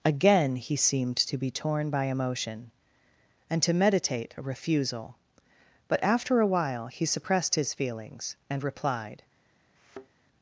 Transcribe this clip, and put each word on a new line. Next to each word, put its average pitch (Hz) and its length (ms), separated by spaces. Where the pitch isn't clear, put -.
Again 156 520
he 127 200
seemed 127 420
to - 200
be 131 140
torn 151 400
by 139 140
emotion, 127 680
and 160 100
to 170 120
meditate 180 600
a - 60
refusal; 131 760
but - 160
after 240 360
a 220 80
while 139 400
he 127 200
suppressed - 520
his 147 180
feelings, 113 600
and 139 140
replied. 123 600